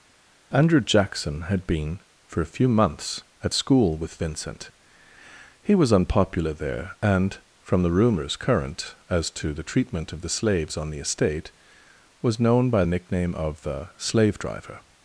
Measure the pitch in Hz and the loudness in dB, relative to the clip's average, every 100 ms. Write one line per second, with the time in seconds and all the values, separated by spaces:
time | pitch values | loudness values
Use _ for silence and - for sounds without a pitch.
0 | _ _ _ _ _ 127 165 160 104 107 | _ _ _ _ _ 2 6 4 4 2
1 | 98 - - 73 85 98 - 82 76 87 | 2 -4 -6 -6 -2 -4 0 -2 -2 -8
2 | _ _ _ - 80 - 127 110 101 76 | _ _ _ -6 -6 0 2 4 2 0
3 | - - - _ - - - 131 98 78 | -10 -12 -14 _ -4 -4 2 4 4 0
4 | 80 - 82 78 78 - - _ _ _ | -8 -6 -8 -6 -12 -12 -18 _ _ _
5 | - - - - - _ - 202 135 98 | -20 -20 -20 -20 -20 _ 0 4 6 4
6 | 87 - 92 - 80 76 76 60 90 - | 4 2 2 0 -4 -4 -6 -6 -8 -2
7 | 107 95 95 - _ _ - 92 87 87 | 0 2 0 -4 _ _ -2 2 4 4
8 | 120 92 69 - - 107 67 85 - - | 4 2 -4 -6 0 0 -2 -10 -14 -16
9 | _ 90 78 - 80 76 - 135 123 87 | _ -2 -2 -6 -6 -6 -2 -2 -2 -6
10 | 80 80 82 - 110 92 78 - 78 76 | -8 -10 -8 -2 0 0 -2 -6 -8 -8
11 | - - 113 76 - _ _ - _ _ | -8 -2 -2 -2 -10 _ _ -20 _ _
12 | _ _ 127 110 117 120 127 110 87 87 | _ _ -2 0 2 4 2 2 2 0
13 | - 92 87 82 78 76 76 69 73 - | -2 -2 -2 -4 -6 -6 -8 -8 -10 -10
14 | - 113 107 - 65 52 - - _ _ | -2 2 2 2 -8 -10 -14 -20 _ _